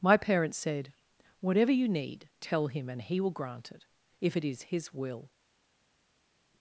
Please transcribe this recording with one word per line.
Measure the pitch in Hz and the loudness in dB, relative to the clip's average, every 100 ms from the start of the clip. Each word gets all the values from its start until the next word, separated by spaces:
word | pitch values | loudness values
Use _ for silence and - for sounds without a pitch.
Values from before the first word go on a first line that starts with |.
My | 180 208 | 6 6
parents | - 185 160 - | 6 2 2 -2
said: | 165 147 131 _ _ _ - _ | -4 -4 -8 _ _ _ -20 _
'Whatever | 185 185 233 | 2 4 6
you | 254 247 | 4 4
need, | 165 127 - - _ | 0 -2 -10 -18 _
tell | - 165 147 | -2 0 0
Him | 139 127 | -2 -6
and | 127 | -8
He | 104 185 | -4 -2
will | 190 | -2
grant | 156 131 120 - | -4 -8 -10 -14
it, | - - _ _ _ | -18 -20 _ _ _
if | 175 | -2
it | 170 | 0
is | 147 123 | -4 -6
His | - 175 156 | -6 -6 -6
will.' | 139 131 120 135 _ _ _ _ _ _ _ _ _ _ _ _ _ | -8 -6 -8 -14 _ _ _ _ _ _ _ _ _ _ _ _ _